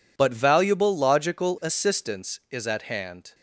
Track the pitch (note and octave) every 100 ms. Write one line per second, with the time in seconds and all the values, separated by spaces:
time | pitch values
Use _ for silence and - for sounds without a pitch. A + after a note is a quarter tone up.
0 | _ - C3+ A#2 C3+ D#3 G3 G3 G#3 F#3
1 | C3 D3 D#3 E3+ F3+ F3+ D#3+ - G3+ G3
2 | - G2 - - _ B2+ A2 G#2+ - A2
3 | F#2 F2+ - _